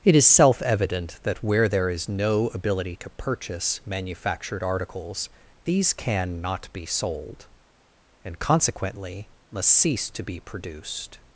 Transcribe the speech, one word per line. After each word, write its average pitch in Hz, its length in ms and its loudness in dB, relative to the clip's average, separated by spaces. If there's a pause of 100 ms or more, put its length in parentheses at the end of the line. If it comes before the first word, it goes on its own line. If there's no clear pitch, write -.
It 170 120 8
is 143 100 8
self - 380 8
evident 101 580 0
that - 220 -4
where 107 260 4
there 95 180 2
is 87 220 -4
no 107 460 0
ability 92 420 -2
to - 120 -14
purchase - 760 -6
manufactured 95 760 -6
articles 92 680 -4 (340)
these 185 300 0
can 92 480 -2
not 90 320 -6
be 85 140 -10
sold, 76 600 -6 (760)
and 87 160 -12
consequently 98 880 -2 (220)
must 95 180 -2
cease - 400 2
to - 140 -8
be 87 160 -8
produced. - 800 -12 (160)